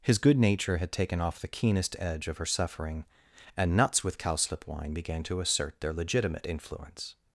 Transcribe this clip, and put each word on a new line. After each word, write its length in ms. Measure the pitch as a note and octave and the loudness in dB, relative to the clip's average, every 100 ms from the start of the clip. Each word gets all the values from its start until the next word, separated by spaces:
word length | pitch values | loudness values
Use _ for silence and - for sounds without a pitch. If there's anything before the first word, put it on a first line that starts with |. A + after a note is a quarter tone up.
His 160 | - A2 | 4 6
good 200 | C#3+ C#3 | 6 6
nature 400 | A2 G2+ - F2 | 6 4 2 0
had 140 | F2 | 0
taken 300 | - F#2 F2 | -2 0 2
off 180 | F2 - | 0 -2
the 80 | - | -10
keenest 480 | - A#2 G2 F2 - | 0 2 4 0 -4
edge 280 | F2 D#2+ E2 | -4 -4 -6
of 120 | D#2 | -4
her 60 | |
suffering, 600 | E2 - F2 - D#2 D#2+ - _ _ - - | -4 0 -2 -2 -6 -6 -10 _ _ -20 -12
and 220 | - F2+ F#2 | 0 2 4
nuts 260 | C#3 - | 4 2
with 140 | G2 - | -2 -2
cowslip 480 | F2+ D#2+ - - - | -2 0 -2 -4 -6
wine 260 | D2+ D2 | -6 -4
began 280 | D#2 E2 D#2+ | -4 -4 -4
to 180 | D#2+ F2+ | -4 -4
assert 380 | F2 - D2 - | 0 0 -2 -4
their 140 | D#2 | -4
legitimate 540 | D#2+ E2+ B2 G#2 D#2+ - | -4 -2 0 0 -4 -6
influence. 680 | D#2+ - - - - - - _ | -8 -8 -12 -12 -12 -14 -14 _